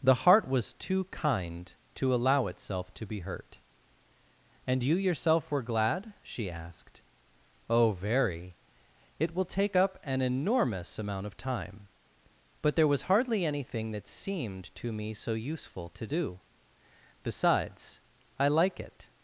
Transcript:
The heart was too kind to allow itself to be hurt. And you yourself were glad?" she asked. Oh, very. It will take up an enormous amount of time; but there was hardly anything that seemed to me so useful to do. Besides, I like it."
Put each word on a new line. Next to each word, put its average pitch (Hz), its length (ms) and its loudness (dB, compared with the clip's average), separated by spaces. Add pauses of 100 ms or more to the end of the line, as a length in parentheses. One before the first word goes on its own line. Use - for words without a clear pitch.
The 127 200 6
heart 202 240 8
was 131 260 0
too 190 380 -2
kind 90 600 -2 (220)
to 131 220 2
allow 123 320 2
itself 92 480 -4
to 113 100 -6
be 104 140 -6
hurt. 90 400 -8 (1040)
And 127 160 0
you 135 140 2
yourself 170 560 0
were 143 100 0
glad?" 120 520 0 (100)
she 104 260 -6
asked. 82 520 -10 (680)
Oh, 117 220 6
very. 92 640 -2 (640)
It 165 160 0
will 180 100 0
take 196 320 0
up 190 280 2
an 131 180 0
enormous 127 760 0
amount 101 280 -4
of 104 100 -8
time; 98 540 -6 (720)
but 151 140 2
there 156 120 6
was 143 240 2
hardly 226 320 2
anything 127 480 -2
that 107 160 -6
seemed 110 680 -6
to 117 180 -4
me 107 180 -4
so 110 220 -4
useful 113 560 -6
to - 180 -8
do. 120 320 -2 (840)
Besides, 113 800 0 (400)
I 139 80 4
like 165 320 2
it." - 300 -12 (140)